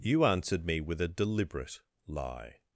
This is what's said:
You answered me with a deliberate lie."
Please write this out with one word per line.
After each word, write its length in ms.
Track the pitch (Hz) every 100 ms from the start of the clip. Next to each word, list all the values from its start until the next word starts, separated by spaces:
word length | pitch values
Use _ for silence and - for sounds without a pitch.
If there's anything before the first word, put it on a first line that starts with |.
You 220 | 107 156
answered 400 | 143 92 - 92
me 160 | 82 80
with 180 | 76 82
a 80 | 87
deliberate 720 | 85 101 107 90 69 64 - _ _ -
lie." 540 | 76 65 62 57 - _